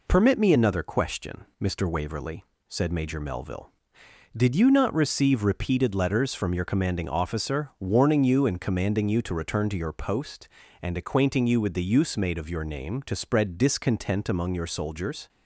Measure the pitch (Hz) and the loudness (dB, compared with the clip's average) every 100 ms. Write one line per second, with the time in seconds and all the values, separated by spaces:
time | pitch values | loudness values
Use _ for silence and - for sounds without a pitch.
0 | - 180 226 254 208 135 113 92 - - | 4 4 6 4 4 6 4 2 -2 -2
1 | 87 - - - - _ 98 - 92 80 | -2 -6 -12 -14 -18 _ -4 -2 -2 -2
2 | 76 76 69 85 _ _ _ - 85 85 | -4 -6 -8 -12 _ _ _ -4 -2 -2
3 | 78 80 71 64 65 52 - _ _ _ | -4 -6 -6 -8 -8 -12 -14 _ _ _
4 | - - _ 113 127 143 247 277 262 156 | -20 -20 _ 0 2 4 6 6 4 2
5 | 147 - 139 127 101 - - 131 127 95 | 0 2 2 4 2 0 0 2 2 2
6 | 90 107 101 - 92 87 87 98 92 87 | 2 2 -2 -2 -2 0 0 0 0 -2
7 | 80 76 90 113 - 139 147 _ 95 113 | -2 -2 -2 -4 -2 -4 -6 _ 0 4
8 | 143 147 131 131 135 90 - 92 98 107 | 4 4 4 4 2 0 -2 0 2 0
9 | 104 113 - 82 78 107 104 98 82 - | 2 0 0 -4 -2 -2 -2 -2 -4 -6
10 | - 107 156 - - - - - 90 87 | -4 -4 -6 -16 -20 -20 -20 -10 -6 -6
11 | - 131 135 131 120 120 104 92 90 123 | -2 0 2 2 2 2 0 -2 2 2
12 | 165 - 92 85 82 85 78 73 69 123 | 2 -2 -2 -2 -6 -6 -6 -6 -6 -8
13 | - 95 - 117 101 87 135 - - 110 | -6 -8 -2 0 0 0 0 0 -2 -2
14 | - 98 - 92 87 90 85 - 78 78 | -2 -4 -2 -2 -2 -4 -6 -6 -8 -6
15 | 98 151 - _ | -8 -8 -18 _